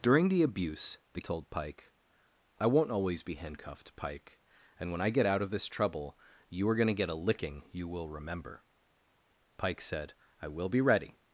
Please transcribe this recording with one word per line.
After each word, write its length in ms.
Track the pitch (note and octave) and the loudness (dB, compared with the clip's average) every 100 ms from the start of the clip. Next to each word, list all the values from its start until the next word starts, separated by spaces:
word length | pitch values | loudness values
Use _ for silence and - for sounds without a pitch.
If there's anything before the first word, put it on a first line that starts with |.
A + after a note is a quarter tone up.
During 280 | A#2+ C#3+ F#3 | 6 6 6
the 120 | F#3 | 4
abuse 560 | D#3 G2 E2+ D2+ - - _ | 2 2 -4 -2 -4 -4 _
the 80 | - | -14
Told 240 | - E2+ D#2 | -6 -6 -4
Pike, 460 | E2 D2+ - - _ _ _ _ _ _ _ | -6 -6 -10 -20 _ _ _ _ _ _ _
"I 80 | A#2 | 4
won't 240 | C#3+ D#3 | 4 4
always 320 | G#2+ F#2+ F2 | 0 0 -2
be 140 | - D2+ | -4 -8
handcuffed, 600 | D#2+ D2+ - C#2+ - - | -8 -10 -12 -14 -16 -8
Pike, 420 | D2 D2 - _ _ _ - _ | -8 -8 -14 _ _ _ -20 _
and 140 | F2+ | -6
when 80 | E2+ | 0
I 80 | G2+ | 0
get 160 | B2 | 2
out 160 | G#2 G2 | 2 2
of 100 | G2 | 0
this 180 | G2+ - | -4 -4
trouble, 500 | - G#2 D#2+ D2 - - - _ | 0 0 0 -10 -14 -20 -20 _
you 180 | F2+ G2+ | -2 0
are 60 | |
going 180 | A2+ A2+ | 4 2
to 80 | G2+ | 2
get 80 | F2+ | 0
a 60 | |
licking 520 | D#2+ F2+ A2+ D#2 C#2+ - | 0 0 0 -4 -8 -12
you 160 | F2+ E2+ | -8 -6
will 220 | F2 D#2+ | -6 -6
remember." 520 | D2+ D2+ F2 C#2 - _ _ _ _ _ _ _ _ _ - | -8 -8 -8 -10 -16 _ _ _ _ _ _ _ _ _ -4
Pike 240 | F#2+ E2+ | -4 -2
said, 320 | - D#2 D2 - _ _ | -4 -4 -6 -14 _ _
"I 60 | D2+ | -10
will 200 | D2+ F#2 | -4 0
be 140 | B2 | 4
ready." 340 | C3+ G#2+ - - _ | 6 4 2 -16 _